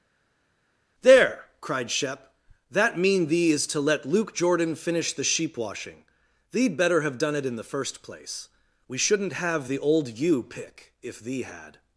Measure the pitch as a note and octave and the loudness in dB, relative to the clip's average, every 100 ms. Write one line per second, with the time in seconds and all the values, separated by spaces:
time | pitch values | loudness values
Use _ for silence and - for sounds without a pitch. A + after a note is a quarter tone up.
0 | _ _ _ _ _ _ _ _ _ _ | _ _ _ _ _ _ _ _ _ _
1 | B3+ C4 C#3+ A2 - _ - C3 A#2 - | 10 10 8 0 -18 _ -6 -6 -4 -4
2 | C3+ C3+ - _ _ - _ D3+ A3+ E3 | -4 -8 -18 _ _ -20 _ 0 0 2
3 | F#3+ G3 D#3 E3+ E3+ D3 - D#3 C#3+ C#3+ | 2 2 2 2 2 2 0 -2 0 0
4 | C3+ G3 G3+ - F3 F3 E3 D#3 - E3+ | 2 0 0 0 0 2 0 -4 -4 -2
5 | D3 - C3 - D#3+ - G#2+ F#2 F#2+ D#2 | -4 -4 -2 -2 -4 -6 -8 -10 -14 -18
6 | _ _ _ _ _ G3+ B3+ D3+ F3 E3+ | _ _ _ _ _ -2 -2 0 2 2
7 | D3 B2 D3+ D3 C3+ A#2 G2 C#3 B2+ - | 0 -2 -2 -2 -4 -8 -8 -8 -8 -10
8 | - E2+ - - - _ _ _ _ B2+ | -18 -16 -14 -14 -16 _ _ _ _ -4
9 | - G3+ G3 C3+ F3 D#3+ B2+ C#3 C#3+ D#3+ | 0 0 -2 -6 -4 -4 -4 -2 2 2
10 | C3+ A2 E3 C#3 - B2+ G2+ - - _ | 0 -2 0 0 -2 -14 -16 -20 -20 _
11 | B2 - G#2+ C3 G2+ F2 D#2 _ _ | -16 -12 -10 -8 -10 -14 -20 _ _